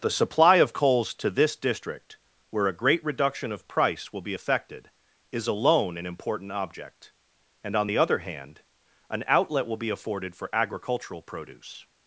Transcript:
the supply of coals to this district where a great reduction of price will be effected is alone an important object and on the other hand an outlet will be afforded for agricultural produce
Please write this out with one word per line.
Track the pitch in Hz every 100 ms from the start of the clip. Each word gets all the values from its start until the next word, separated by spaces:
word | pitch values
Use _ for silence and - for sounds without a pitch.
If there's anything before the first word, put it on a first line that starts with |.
the | 110
supply | - 120 - 165
of | 185 143
coals | - 143 123 113
to | - 107
this | 92 151
district | - 131 110 - 73 _ - _ _ _
where | 110
a | 98
great | 87 123 165
reduction | 151 135 139 - 120
of | 101 -
price | - 127 82 -
will | 101
be | 95
effected | 95 - 131 - 69 - _ _ _ _
is | 117 107
alone | 104 127 160 98 85
an | 90
important | 87 117 107 98
object | 101 95 - 71 _ - _ _ _ _ _
and | 104 107
on | 104
the | 107
other | 165 123
hand | 90 76 69 76 _ _ _ _ _
an | 110 -
outlet | 147 165 147 117
will | 110
be | 113
afforded | 101 - 101 92 -
for | 92
agricultural | 107 107 98 - 123 - 85
produce | - 85 73 65 - - - _